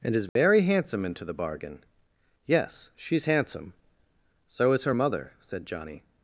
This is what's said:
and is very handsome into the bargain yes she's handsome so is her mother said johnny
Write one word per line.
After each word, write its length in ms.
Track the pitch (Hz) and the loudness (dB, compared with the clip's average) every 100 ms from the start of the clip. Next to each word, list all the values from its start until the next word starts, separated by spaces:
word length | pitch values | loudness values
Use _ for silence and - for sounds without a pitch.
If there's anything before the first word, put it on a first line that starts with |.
and 120 | 120 | 0
is 100 | 113 | -2
very 360 | 95 120 170 214 | 2 4 6 6
handsome 420 | 180 196 - 104 | 4 2 0 -4
into 180 | 92 85 | -4 -6
the 100 | 82 | -8
bargain 500 | 82 82 78 73 73 _ _ _ _ _ _ - | -6 -6 -6 -10 -14 _ _ _ _ _ _ 0
yes 420 | 160 - - - | 0 0 -10 -18
she's 300 | _ - 165 | _ -2 -2
handsome 500 | 156 156 - - 80 _ _ _ _ _ _ _ _ | 2 2 0 -6 -12 _ _ _ _ _ _ _ _
so 260 | - 123 | 0 2
is 120 | 131 | 4
her 100 | 143 | 2
mother 400 | 120 139 90 65 _ | 2 0 0 -8 _
said 260 | - 92 78 | -10 -10 -8
johnny 380 | 85 78 73 _ _ | -10 -10 -14 _ _